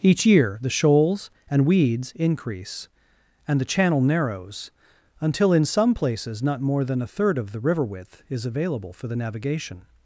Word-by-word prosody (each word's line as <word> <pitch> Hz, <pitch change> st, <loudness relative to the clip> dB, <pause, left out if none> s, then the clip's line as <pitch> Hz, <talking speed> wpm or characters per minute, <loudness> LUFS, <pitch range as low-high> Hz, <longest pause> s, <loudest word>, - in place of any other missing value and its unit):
Each 190 Hz, +2 st, +5 dB
year 145 Hz, -, +6 dB
the 130 Hz, -, -2 dB
shoals 155 Hz, -, +3 dB, 0.2 s
and 140 Hz, 0 st, +3 dB
weeds 130 Hz, -8 st, +2 dB
increase, 120 Hz, -, -4 dB, 0.6 s
and 145 Hz, -2 st, +1 dB
the -, -, -1 dB
channel 180 Hz, -6 st, +2 dB
narrows, 115 Hz, -, -2 dB, 0.5 s
until 175 Hz, +5 st, +2 dB
in 160 Hz, -2 st, +5 dB
some 215 Hz, +10 st, +3 dB
places 115 Hz, -, -4 dB
not 145 Hz, 0 st, -1 dB
more 140 Hz, +1 st, 0 dB
than 130 Hz, -1 st, -3 dB
a -, -, -7 dB
third 205 Hz, -, 0 dB
of 105 Hz, -5 st, -5 dB
the 115 Hz, -, -8 dB
river 155 Hz, +3 st, 0 dB
width 100 Hz, -3 st, -14 dB
is 125 Hz, -4 st, -6 dB
available 125 Hz, -, -5 dB
for 125 Hz, -, -11 dB
the 120 Hz, -, -6 dB
navigation. 115 Hz, -, -6 dB
140 Hz, 175 wpm, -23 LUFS, 115-165 Hz, 0.6 s, year